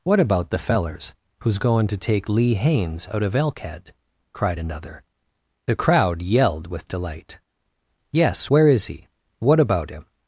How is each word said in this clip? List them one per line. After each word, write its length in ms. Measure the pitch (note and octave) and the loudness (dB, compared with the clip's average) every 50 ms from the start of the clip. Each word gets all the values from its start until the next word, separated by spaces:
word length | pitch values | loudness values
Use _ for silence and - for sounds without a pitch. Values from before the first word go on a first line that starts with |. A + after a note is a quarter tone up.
| _ | _
"What 160 | F3+ G3+ G3+ | 2 4 4
about 300 | E3 G#2 G2 F2+ F2 - | 4 2 2 0 0 -2
the 80 | - | -4
fellers 560 | F2+ - - A#2 G#2 F2 E2 D2+ D2 - - - _ _ _ _ _ | -4 0 0 0 0 0 -4 -8 -10 -12 -14 -14 _ _ _ _ _
who's 180 | - A#2 G2+ G2 | -2 -2 0 0
goin' 280 | - B2 A2+ A2+ A2 | 0 2 2 2 2
to 100 | G#2 G#2 | 0 -2
take 300 | F#2+ - - A2 G2+ - | -4 -2 0 0 0 0
Lee 280 | - G#2 A2+ A#2+ A#2+ A2+ | 0 0 2 2 2 2
Haines 520 | F#2+ A2 D3+ D#3+ A#2+ F#2 D#2+ E2 E2 - - - | 2 2 0 2 2 0 -2 -6 -8 -8 -6 -4
out 80 | G#2 | -2
of 140 | G#2 G2 G2+ | -2 0 0
Elkhead?" 580 | C3 D3+ D3+ - - - E2 D#2 E2+ _ - _ _ _ _ _ _ _ _ - | 0 -2 -2 -6 -8 -12 -12 -12 -12 _ -20 _ _ _ _ _ _ _ _ -6
cried 260 | - G#2 F#2 F2 | -4 -2 -2 -2
another. 460 | D#2+ D#2+ D#2+ D2+ D2+ D#2 - - - _ _ _ _ _ _ _ _ _ _ _ _ _ | -4 -6 -6 -8 -8 -12 -14 -16 -18 _ _ _ _ _ _ _ _ _ _ _ _ _
The 100 | - A2+ | -4 -4
crowd 460 | - - - F3 D#3+ G#2+ F2+ E2+ E2 | 0 2 2 2 4 2 2 -2 -4
yelled 460 | F2+ F#2 G#2 B2+ C3+ G2 D#2 D#2+ E2+ | -2 0 2 4 4 2 0 -2 -8
with 200 | F2 F2+ D#2+ - | -8 -10 -10 -8
delight. 520 | _ - F2+ F2+ E2+ D#2+ D#2+ - - - - _ _ _ _ _ _ _ _ _ _ _ _ _ _ | _ -8 -6 -6 -8 -8 -12 -16 -20 -20 -20 _ _ _ _ _ _ _ _ _ _ _ _ _ _
"Yes, 340 | - D#3+ E3 A2+ F2+ - - | 0 0 0 2 0 -2 0
where 240 | - C3+ D3+ D#3 | 2 4 6 6
is 180 | D3+ C3+ A2+ - | 6 6 4 2
he? 220 | - E2 - - _ _ _ _ _ _ | -4 -6 -12 -16 _ _ _ _ _ _
What 220 | _ A2+ C3 D#3 D#3 | _ 2 2 4 4
about 300 | D3 G#2 G2 F2 D2+ D2+ | 4 2 0 -2 -2 -6
him?" 160 | D2+ D#2 - _ _ _ _ | -12 -16 -16 _ _ _ _